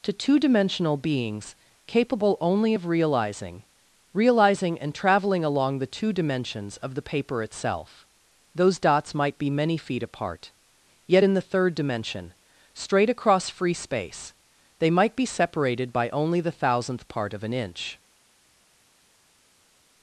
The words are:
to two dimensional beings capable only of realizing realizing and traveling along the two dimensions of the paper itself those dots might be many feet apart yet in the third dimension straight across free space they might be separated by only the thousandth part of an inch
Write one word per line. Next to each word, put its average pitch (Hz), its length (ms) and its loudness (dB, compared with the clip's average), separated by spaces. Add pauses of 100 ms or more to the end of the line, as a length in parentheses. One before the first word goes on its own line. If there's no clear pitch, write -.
to 202 100 -2
two 277 260 2
dimensional 196 580 2
beings 123 580 -4 (300)
capable 226 560 2
only 208 320 2
of 185 140 -2
realizing 113 760 0 (500)
realizing 202 640 4
and 147 160 -6
traveling 190 500 2
along 139 340 0
the 131 80 -2
two 214 280 -4
dimensions 127 640 -4
of 131 160 -10
the 135 80 -6
paper 135 420 -4
itself - 640 -8 (480)
those 180 240 2
dots 151 340 2
might 143 240 -2
be 143 140 -2
many 156 260 0
feet 123 260 -6
apart - 500 -10 (520)
yet 185 200 6
in 196 100 4
the 185 160 0
third 185 260 0
dimension 113 600 -6 (400)
straight 196 340 2
across 214 400 2
free 175 260 -2
space - 600 -8 (460)
they 160 100 4
might 185 260 2
be 254 100 0
separated 127 680 -2
by 120 160 0
only 165 320 0
the 165 100 -4
thousandth 123 560 -2
part 104 240 -6
of 104 100 -10
an 110 120 -4
inch 104 440 -8 (2000)